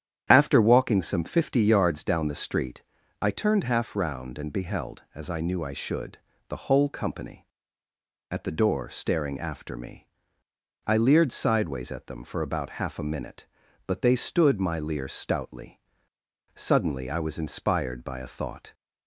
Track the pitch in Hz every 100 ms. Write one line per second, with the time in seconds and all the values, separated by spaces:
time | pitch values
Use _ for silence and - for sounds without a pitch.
0 | _ _ - 127 - 127 107 123 - 101
1 | - 92 80 170 151 127 104 107 90 76
2 | - 85 76 71 - 87 65 - _ _
3 | _ _ 101 - 208 214 127 120 117 107
4 | 82 65 64 64 76 82 87 95 60 55
5 | _ 73 78 82 85 92 71 71 - 69
6 | 57 - _ _ _ - - 139 143 -
7 | 92 - 58 - _ _ _ _ _ _
8 | _ _ _ 90 - 80 107 71 60 -
9 | - 82 73 69 78 73 - 60 58 53
10 | _ _ _ _ _ _ _ _ - 110
11 | 117 156 151 - 135 110 87 67 62 65
12 | - 60 60 87 76 78 71 - 90 -
13 | 76 76 57 - - _ _ _ - 92
14 | 123 127 - - 151 101 92 82 78 76
15 | 67 - - 78 64 62 57 _ _ _
16 | _ _ _ _ _ - - 139 90 67
17 | 65 80 80 82 78 - - 90 67 62
18 | - 64 64 - 67 55 - _ _ _